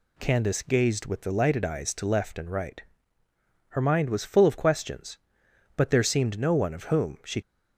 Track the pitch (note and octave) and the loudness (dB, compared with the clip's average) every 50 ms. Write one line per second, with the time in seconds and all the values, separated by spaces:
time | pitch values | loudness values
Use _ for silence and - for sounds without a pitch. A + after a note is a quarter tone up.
0 | _ _ _ _ - - C3 A#2+ A2 G#2 F#2+ - - - C3 B2+ B2 A#2+ G#2+ G#2 | _ _ _ _ 0 0 2 2 2 0 -2 -2 -2 0 2 4 4 2 0 -2
1 | - - F#2+ - - F#2+ F#2+ G#2 B2 D3 C#3+ A#2+ F2+ E2 D#2+ C#2 C#2+ - - - | -4 -6 -8 -6 -4 -4 0 2 2 2 2 0 -2 -4 -6 -6 -8 -8 -8 -4
2 | G2+ G2 A2 G#2+ G2 - - - D#2+ E2+ F#2 G2 F#2 D2 - - - _ _ _ | -2 0 0 0 -2 -4 -10 -12 -10 -6 -6 -6 -6 -6 -12 -18 -20 _ _ _
3 | _ _ _ _ _ _ _ _ _ _ _ _ _ _ - C3+ B2+ C#3 D3+ E3+ | _ _ _ _ _ _ _ _ _ _ _ _ _ _ -4 0 0 2 2 2
4 | D#3 B2+ A2 G#2+ - - - G3+ G3+ D#3+ - - - D#3+ D3+ - - - C2+ - | 0 0 -2 -4 -4 2 4 6 6 6 4 2 0 0 0 0 -6 -12 -12 -12
5 | - - - _ _ _ _ _ _ _ _ _ _ _ _ - C#3 - - B2 | -14 -18 -18 _ _ _ _ _ _ _ _ _ _ _ _ 0 2 4 4 4
6 | A2 - - A2 A#2+ A2+ G2+ G#2 B2 D#3+ E3+ D3 G2+ F2 D#2+ E2 - - D#3 - | 4 2 2 2 0 0 -2 -2 0 0 2 2 0 0 -4 -8 -4 0 0 0
7 | A2 D#2 C#2 - - - - A#2 - _ _ _ _ _ _ | 0 -2 -6 -14 -14 -8 -8 -8 -8 _ _ _ _ _ _